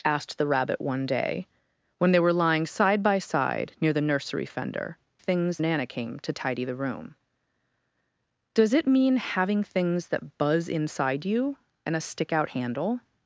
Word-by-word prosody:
asked 150 -1 0
the 150 - +1
Rabbit 130 -3 +1
one 135 0 -2
day, 135 -1 -2 0.5
when 180 +1 +4
they 180 - +7
were 175 0 +5
lying 165 -2 +3
side 195 +6 +3
by 200 -2 +4
side 185 - -1
near 155 -2 +3
the 150 - +1
nursery 145 -1 -1
fender, - - -7 0.2
things 175 -3 -1
Nana 160 -4 +1
came 120 -1 -8
to - - -5
tidy 125 -1 -3
the 125 -1 -5
room. 135 -2 -6 1.4
"Does 225 +2 +5
it 310 -1 +4
mean 265 0 +6
having 205 -2 +1
things 175 -3 -1
that 145 - -5
buzz 155 +3 +2
inside 150 -3 -1
you 250 +8 -1 0.3
and 160 +2 -1
a 160 - -1
stick 160 0 -4
out 155 -1 +2
handle?" 130 - -3
165 Hz, 170 wpm, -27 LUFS, 140-190 Hz, 1.4 s, they